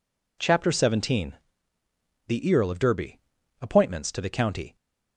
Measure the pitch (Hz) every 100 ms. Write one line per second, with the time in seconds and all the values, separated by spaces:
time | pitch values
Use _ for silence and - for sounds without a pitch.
0 | _ _ _ _ - 170 175 - 123 110
1 | - 123 73 - _ _ _ _ _ _
2 | _ _ - 120 185 156 95 90 127 98
3 | 78 - _ _ _ _ 127 202 190 82
4 | 73 - 92 - 113 92 - _ _ _
5 | _